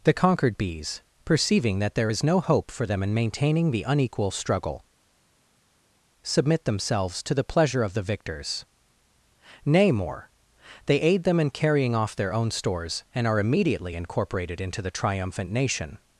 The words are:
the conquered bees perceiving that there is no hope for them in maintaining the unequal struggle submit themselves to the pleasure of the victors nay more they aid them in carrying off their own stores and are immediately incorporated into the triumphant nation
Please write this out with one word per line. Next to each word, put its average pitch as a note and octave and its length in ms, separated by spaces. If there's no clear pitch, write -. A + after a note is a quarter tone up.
the D3+ 100
conquered E3 440
bees D#2+ 460
perceiving C3+ 520
that G#2 160
there A2+ 180
is A2 140
no E3+ 160
hope D3 320
for A#2 160
them F#2+ 160
in G2+ 100
maintaining C#3+ 600
the G2+ 100
unequal A#2+ 480
struggle - 540
submit D#3+ 400
themselves G2+ 600
to D3 120
the C3 80
pleasure C3 400
of G2 120
the G#2 100
victors E2+ 600
nay F3+ 240
more G2 400
they C#3+ 140
aid E3+ 240
them F3 160
in D3+ 100
carrying C#3 460
off A2 180
their G2 180
own A2+ 200
stores E2+ 500
and A#2+ 100
are A2 140
immediately G#2 560
incorporated F2 680
into F#2+ 220
the F#2 80
triumphant F#2+ 600
nation A2 500